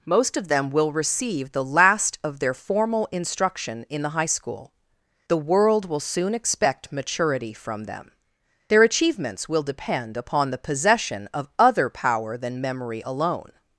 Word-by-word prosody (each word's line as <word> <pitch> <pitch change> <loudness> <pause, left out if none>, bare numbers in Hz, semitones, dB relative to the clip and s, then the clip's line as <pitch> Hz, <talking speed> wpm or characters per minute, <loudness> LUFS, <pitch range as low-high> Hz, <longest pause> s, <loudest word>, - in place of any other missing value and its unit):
Most 210 +10 +2
of 195 - -4
them 140 -2 +1
will 155 +1 +2
receive 155 - -1
the 135 -1 -2
last 185 +9 +5
of 150 -2 -6
their 130 - 0
formal 215 - -1
instruction 175 -9 -3
in 150 +1 -5
the 150 - -3
high 160 +1 -1
school. 160 - -4 0.5
The 170 - +2
world 200 +7 +3
will 150 -5 -4
soon 180 +7 -2
expect 225 - 0
maturity 135 -4 -2
from 110 0 -9
them. 100 - -12 0.6
Their 215 +1 +8
achievements 325 +8 +1
will 160 0 0
depend 125 -4 -5
upon 140 +3 -1
the 130 - -5
possession 145 - +1
of 145 -1 -6
other 245 +1 +6
power 110 +1 -2
than 125 +1 -7
memory 125 -4 -6
alone. 155 +6 -3
150 Hz, 155 wpm, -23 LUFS, 130-190 Hz, 0.6 s, Their